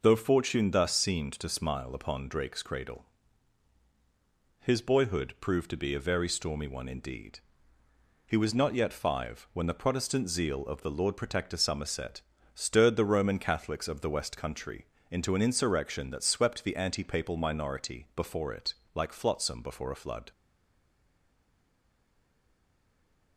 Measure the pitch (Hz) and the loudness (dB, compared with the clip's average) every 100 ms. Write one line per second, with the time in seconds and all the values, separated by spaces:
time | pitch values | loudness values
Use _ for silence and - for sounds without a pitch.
0 | 110 110 - 135 127 123 101 95 85 - | 8 6 6 4 6 2 4 4 4 2
1 | - 90 71 - 90 - 80 69 64 67 | 2 0 -4 -6 -6 -2 -2 -2 -6 -6
2 | - 69 69 78 67 - - 67 64 58 | -4 -4 -4 -4 -4 -8 -6 -6 -6 -14
3 | - _ _ _ _ _ _ _ _ _ | -18 _ _ _ _ _ _ _ _ _
4 | _ _ _ _ _ _ - 120 - 135 | _ _ _ _ _ _ 0 0 4 4
5 | 127 87 65 - - 90 - 76 69 71 | 4 0 -4 -6 0 0 0 -6 -2 -2
6 | 71 87 87 - 82 76 73 65 64 64 | 0 0 0 -2 -4 -4 -6 -8 -8 -8
7 | 65 57 52 - _ _ _ _ _ _ | -8 -10 -12 -20 _ _ _ _ _ _
8 | _ _ _ 110 107 117 143 123 110 - | _ _ _ 2 2 2 2 2 -2 0
9 | 87 67 60 57 - 87 85 85 135 131 | 0 0 -4 -10 -8 -2 -2 0 0 0
10 | - 135 95 82 80 69 69 71 80 73 | -2 -2 -2 0 0 -2 -4 -6 -4 0
11 | 95 95 117 92 - 90 - 71 71 - | -2 -2 -4 -4 -4 -2 0 0 -4 -6
12 | 60 - _ _ _ - - 110 117 113 | -8 -12 _ _ _ -8 4 8 8 6
13 | 104 104 98 95 - 80 - 73 - 71 | 4 4 4 2 0 -2 -2 -6 -6 -4
14 | 78 73 - - 80 78 - 55 - _ | -2 -2 -4 -6 -6 -6 -10 -12 -16 _
15 | _ 90 87 95 117 247 127 85 73 - | _ -4 0 2 2 2 2 2 0 -6
16 | 67 67 - - 120 - 101 87 92 95 | -6 -4 -2 2 2 2 -4 -2 -2 -2
17 | 90 85 82 85 80 76 71 67 - 60 | -2 -4 -2 -2 0 0 -4 -6 -8 -12
18 | - - 82 85 73 50 - - _ 80 | -10 -6 -4 -4 -4 -6 -8 -10 _ -4
19 | 80 - 117 - - 62 67 - 65 69 | -4 0 -2 0 -4 -4 -10 -6 -6 -6
20 | 69 55 - _ _ _ _ _ _ _ | -8 -10 -12 _ _ _ _ _ _ _
21 | _ _ _ _ _ _ _ _ _ _ | _ _ _ _ _ _ _ _ _ _
22 | _ _ _ _ _ _ _ _ _ _ | _ _ _ _ _ _ _ _ _ _
23 | _ _ _ | _ _ _